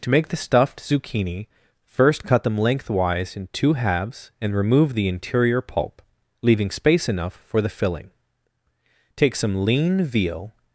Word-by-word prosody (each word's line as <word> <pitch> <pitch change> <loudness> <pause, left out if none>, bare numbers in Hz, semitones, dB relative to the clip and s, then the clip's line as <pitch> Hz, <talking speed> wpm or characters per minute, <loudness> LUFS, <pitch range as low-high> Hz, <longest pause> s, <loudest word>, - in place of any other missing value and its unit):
To - - -6
make 155 +4 +3
the 170 - -4
stuffed 130 -2 +2
zucchini 105 -8 -3 0.4
first 145 +4 +3
cut 125 -2 +2
them 115 -3 -1
lengthwise 95 -7 -1
in 95 -2 -10
two 145 +3 +2
halves 110 - -3
and 105 -2 -3
remove 130 +8 +3
the 105 -3 0
interior 120 +7 0
pulp, 130 - -6 0.4
leaving 110 -4 +3
space 155 - +2
enough 90 -4 -3
for 105 +5 -3
the 110 - -2
filling. 95 -5 -5 1.0
Take 145 -5 +2
some 95 -3 -1
lean 165 - +2
veal 105 - -3
115 Hz, 150 wpm, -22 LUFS, 100-135 Hz, 1.0 s, make